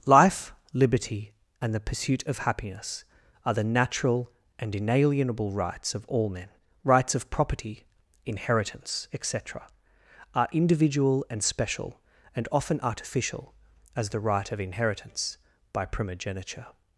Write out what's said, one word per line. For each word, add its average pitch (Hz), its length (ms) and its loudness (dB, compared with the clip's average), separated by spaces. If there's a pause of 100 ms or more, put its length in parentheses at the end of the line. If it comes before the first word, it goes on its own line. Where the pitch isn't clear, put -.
"Life, 143 440 8 (220)
liberty, 120 580 2 (300)
and 110 140 -2
the 110 40 0
pursuit - 460 -4
of 139 140 -4
happiness" - 640 -6 (400)
are 120 80 0
the 107 100 0
natural 123 680 2 (260)
and 110 160 -6
inalienable 120 760 2
rights 92 420 -4
of 107 140 -8
all 113 200 0
men; 92 220 -8 (340)
rights 127 300 4
of - 160 -4
property, - 560 -4 (400)
inheritance, - 880 -4
et - 100 -8
cetera, - 460 -8 (640)
are 120 180 2
individual 147 760 4
and 110 140 -4
special, - 580 -4 (340)
and 120 160 -4
often 147 300 0
artificial, - 720 -6 (440)
as 107 140 -4
the 107 100 -4
right 101 320 0
of 104 80 -6
inheritance 98 760 -4 (360)
by 98 120 -2
primogeniture. 95 840 -8 (300)